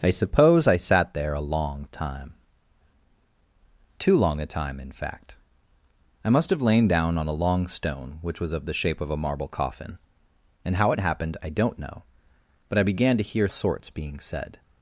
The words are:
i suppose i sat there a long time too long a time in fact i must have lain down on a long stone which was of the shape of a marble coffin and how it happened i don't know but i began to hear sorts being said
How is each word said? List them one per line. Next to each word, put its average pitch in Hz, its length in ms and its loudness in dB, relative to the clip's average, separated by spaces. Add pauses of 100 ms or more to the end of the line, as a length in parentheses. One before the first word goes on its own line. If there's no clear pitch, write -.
i 87 60 4
suppose 151 580 4
i 95 100 6
sat 90 360 2
there 73 200 -4
a 73 80 -4
long 73 500 -4
time 69 420 -8 (1700)
too 190 180 4
long 78 240 2
a 76 60 -6
time 67 320 -6
in 65 120 -14
fact - 460 -12 (880)
i 110 60 2
must 139 180 4
have 170 100 0
lain 113 280 6
down 82 320 2
on 78 80 -2
a 78 160 -2
long 90 240 2
stone 69 560 -6
which 85 180 -6
was 82 100 -4
of 78 140 -6
the 78 80 -4
shape - 260 -2
of 76 120 -6
a 76 120 -2
marble 71 240 -4
coffin - 520 -6 (680)
and 92 120 0
how 107 140 2
it 143 80 -2
happened 82 440 -4
i 87 60 -6
don't 104 280 -2
know - 280 -14 (600)
but 104 120 0
i 101 40 4
began 107 360 2
to 104 40 -2
hear 104 260 0
sorts - 420 -4
being 71 300 -10
said - 400 -8 (200)